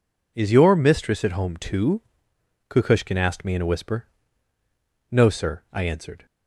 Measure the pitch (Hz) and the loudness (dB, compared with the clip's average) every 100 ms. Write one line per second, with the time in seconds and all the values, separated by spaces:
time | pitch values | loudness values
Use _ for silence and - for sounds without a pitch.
0 | _ _ _ 117 104 120 175 185 135 160 | _ _ _ -6 2 6 6 4 2 0
1 | - 107 104 90 92 82 - 98 117 214 | -2 -4 -4 -4 -6 -6 -6 -2 -2 -4
2 | _ _ _ _ _ _ _ 131 - 110 | _ _ _ _ _ _ _ -2 2 0
3 | - 95 92 - 95 90 85 85 - 110 | 0 -2 -2 -4 -6 -4 -2 -4 -6 -10
4 | - _ _ _ _ _ _ _ _ _ | -10 _ _ _ _ _ _ _ _ _
5 | _ 123 117 - 82 - _ - 87 78 | _ 2 2 2 -8 -8 _ -6 -6 -6
6 | - - _ _ | -12 -20 _ _